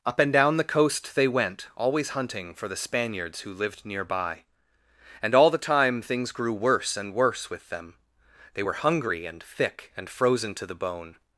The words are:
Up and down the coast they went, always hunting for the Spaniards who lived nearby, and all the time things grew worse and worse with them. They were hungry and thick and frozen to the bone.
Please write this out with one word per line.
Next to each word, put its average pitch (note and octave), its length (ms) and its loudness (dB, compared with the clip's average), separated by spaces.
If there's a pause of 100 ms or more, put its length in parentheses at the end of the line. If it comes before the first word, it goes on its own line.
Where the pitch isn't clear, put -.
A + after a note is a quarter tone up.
Up B2 140 -2
and C#3+ 160 4
down C#3+ 240 6
the D#3+ 60 0
coast - 500 2
they C3+ 140 4
went, A2+ 400 -2 (100)
always C3+ 320 0
hunting G#2 460 -6
for A2 120 -8
the F#2+ 80 -6
Spaniards G2+ 680 -4
who G2+ 120 -12
lived G2+ 320 -4
nearby, F#2 600 -4 (760)
and A2 140 0
all D3+ 160 10
the D#3 80 -2
time C3 420 2
things B2 300 -4
grew A#2 220 -2
worse G#2+ 440 0
and G2+ 160 -8
worse A#2+ 380 0
with - 180 -12
them. F2 240 -10 (640)
They G2+ 80 -4
were G2+ 120 -2
hungry A#2+ 520 0
and E2 180 -12
thick - 540 -4
and F#2+ 120 -10
frozen A#2 460 2
to - 120 -8
the F2+ 80 -8
bone. E2+ 420 -6 (220)